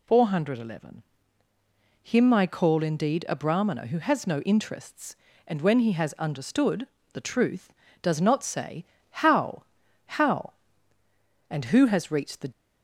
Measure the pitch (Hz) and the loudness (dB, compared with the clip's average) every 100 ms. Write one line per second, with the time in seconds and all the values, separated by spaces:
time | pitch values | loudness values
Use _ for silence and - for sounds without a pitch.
0 | _ 233 226 190 143 120 117 98 - - | _ 4 4 0 -2 -8 -10 -14 -16 -20
1 | _ _ _ _ _ _ _ _ _ _ | _ _ _ _ _ _ _ _ _ _
2 | - 233 247 226 185 - 170 160 156 156 | 0 4 6 4 2 2 2 2 0 -2
3 | 156 165 - 135 151 175 208 160 113 160 | -2 -2 -4 -4 -2 0 0 -4 -6 -6
4 | 190 277 - 143 - 214 - - - - | -2 -2 -2 -4 2 0 0 -12 -14 -20
5 | - - _ _ - 156 170 247 226 165 | -20 -20 _ _ -10 -2 2 4 2 0
6 | 156 - 156 139 - - 269 202 262 _ | -2 -4 -6 -6 -6 -2 -2 -2 -8 _
7 | _ - - 254 185 185 _ _ _ _ | _ -14 -6 -2 -2 -2 _ _ _ _
8 | 175 156 190 269 - - - 156 - _ | -4 0 2 2 -2 -8 -10 -14 -18 _
9 | _ - 320 240 131 - _ _ _ _ | _ 0 2 4 0 -10 _ _ _ _
10 | _ - 294 156 - _ _ _ _ _ | _ 0 0 0 -6 _ _ _ _ _
11 | _ _ _ _ _ 151 120 220 269 196 | _ _ _ _ _ -8 2 4 6 2
12 | - 151 139 - 139 - _ _ | 0 -4 -4 -10 -12 -14 _ _